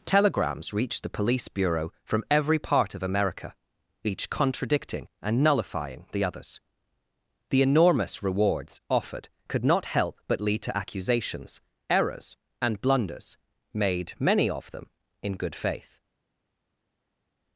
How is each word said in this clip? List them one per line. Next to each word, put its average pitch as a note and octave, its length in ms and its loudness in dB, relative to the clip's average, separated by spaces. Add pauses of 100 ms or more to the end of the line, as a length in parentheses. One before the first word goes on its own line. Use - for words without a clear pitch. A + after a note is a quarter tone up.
Telegrams G#2 680 2
reached A2+ 300 -2
the - 60 -6
police A#2+ 380 0
bureau E2+ 440 0 (120)
from A2 260 -2
every D3+ 300 2
part B2+ 360 0
of F2+ 80 -4
America, F#2+ 500 -2 (500)
each G2+ 260 -2
contradicting C3 800 -2 (140)
and A2+ 220 2
nullifying F#2 680 0
the G2+ 120 0
others. - 360 -6 (920)
The C3 120 4
enormous C#3 640 4
rewards F#2+ 680 0
offered - 400 -2 (180)
could A#2 180 -2
not E3+ 200 4
help F2+ 420 0
but - 140 0
lead G#2 220 0
to - 140 -4
accusations, G2 840 -2 (280)
errors, E3 480 -2 (260)
and A2+ 200 -2
blunders, A#2 560 0 (360)
made, F#2 440 -2
many D#3 320 2
of C#2 200 -6
them, - 180 -12 (340)
in G2 140 -4
good F2 200 -6
faith. - 440 -6 (1600)